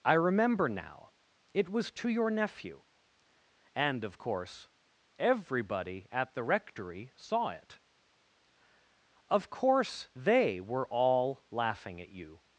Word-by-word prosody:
"I - - +7
remember 195 +6 +4
now. 95 -7 -9 0.4
It 200 -2 +1
was 225 +2 -2
to 240 - -4
your 225 -1 +2
nephew; 210 - -3 0.9
and 135 -3 +1
of 100 -5 -8
course - - -7 0.5
everybody 125 - -1
at 130 +1 -2
the - - -5
rectory 110 - -3
saw 230 +1 -1
it. - - -15 1.5
Of 205 -2 +2
course 260 -2 +2
they 215 - +4
were 120 +8 -4
all 130 +2 +2
laughing 110 -6 -3
at 90 - -14
you." 85 -5 -16
130 Hz, 120 wpm, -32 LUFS, -, 1.5 s, I